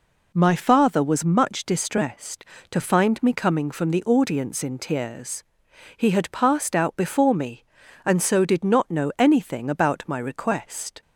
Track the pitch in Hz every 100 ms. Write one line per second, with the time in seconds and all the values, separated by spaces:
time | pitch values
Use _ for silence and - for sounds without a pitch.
0 | _ _ _ 175 175 170 - 254 277 160
1 | 143 156 165 190 262 - - 180 - 214
2 | 143 - - - - - _ 180 - 180
3 | 208 220 247 240 196 160 147 - 165 170
4 | 226 247 269 143 123 - 139 131 - 147
5 | 117 123 - - _ _ _ - - -
6 | 226 190 190 - 254 294 - 175 165 -
7 | 180 - 277 196 127 117 _ _ - -
8 | - 185 - 196 185 180 196 247 - 160
9 | 143 - 285 294 - 117 123 147 156 139
10 | - 135 123 - - 175 - - - -
11 | _